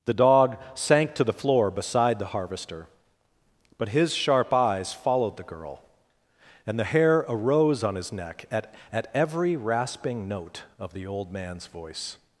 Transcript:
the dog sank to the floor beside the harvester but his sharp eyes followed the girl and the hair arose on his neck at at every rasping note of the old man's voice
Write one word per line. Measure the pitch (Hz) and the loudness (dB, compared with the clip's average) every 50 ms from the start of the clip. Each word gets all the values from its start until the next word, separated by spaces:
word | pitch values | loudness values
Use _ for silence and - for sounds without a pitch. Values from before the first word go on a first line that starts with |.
| _ | _
the | - 113 | 0 4
dog | 104 123 131 135 135 131 127 117 - - - - | 6 8 8 8 8 6 4 2 -8 -16 -16 -10
sank | - - - 151 147 156 - - | -8 4 4 4 4 4 0 0
to | - 139 | 0 0
the | 110 107 | 0 0
floor | - - 139 135 123 107 98 | -2 0 2 4 4 4 2
beside | 92 98 92 - - 123 120 120 117 | 0 -4 -8 -2 0 2 2 2 2
the | 104 98 90 - | 0 -4 -6 -6
harvester | 104 92 87 95 90 - - 85 80 82 - _ _ _ _ _ _ _ _ _ _ _ _ _ _ _ _ _ | -6 -6 -6 -8 -10 -10 -12 -12 -14 -14 -18 _ _ _ _ _ _ _ _ _ _ _ _ _ _ _ _ _
but | - 117 104 | -8 -6 0
his | 104 147 170 156 - | 2 2 2 2 0
sharp | - - 147 139 131 120 - | -2 2 2 4 4 4 4
eyes | 131 127 127 110 98 95 92 - - | 2 2 4 2 2 -2 -4 -8 -10
followed | - - 139 127 127 120 104 - | -4 0 0 2 2 0 -2 -4
the | - 90 | -8 -14
girl | - 87 80 80 73 69 - _ _ _ _ _ _ _ _ _ _ _ _ _ - - _ _ | -14 -14 -12 -12 -12 -14 -14 _ _ _ _ _ _ _ _ _ _ _ _ _ -20 -20 _ _
and | 113 110 113 | -6 -4 -2
the | 107 95 | -2 2
hair | - 160 160 160 160 160 - - | 4 4 6 6 4 4 2 0
arose | 120 107 107 131 143 156 156 151 147 117 113 | -4 -2 0 2 4 4 4 4 2 0 -2
on | 104 98 | -2 -2
his | 95 87 - | -4 -8 -8
neck | 110 95 87 82 82 - - _ | -8 -10 -10 -10 -12 -16 -10 _
at | 117 110 - - - - - - | -6 -6 -6 -6 -20 -20 -16 -6
at | - 113 - - - | -6 -6 -6 -2 -2
every | 135 160 160 156 170 180 175 175 | -2 -2 0 -2 -2 -2 -2 -2
rasping | 143 107 110 113 120 123 120 - - - 135 120 117 98 | -2 -2 -2 0 0 -2 -4 -8 -8 -6 -6 -6 -6 -6
note | 98 104 95 85 87 - - - - _ - | -6 -6 -8 -8 -12 -16 -18 -18 -18 _ -14
of | 98 90 87 | -14 -12 -10
the | 95 92 | -10 -10
old | 95 101 101 101 87 | -8 -8 -8 -8 -8
man's | 92 98 92 90 90 87 - | -8 -10 -8 -10 -10 -12 -14
voice | - - 85 82 80 78 - - - - _ _ _ _ _ | -16 -14 -14 -14 -12 -12 -12 -12 -12 -14 _ _ _ _ _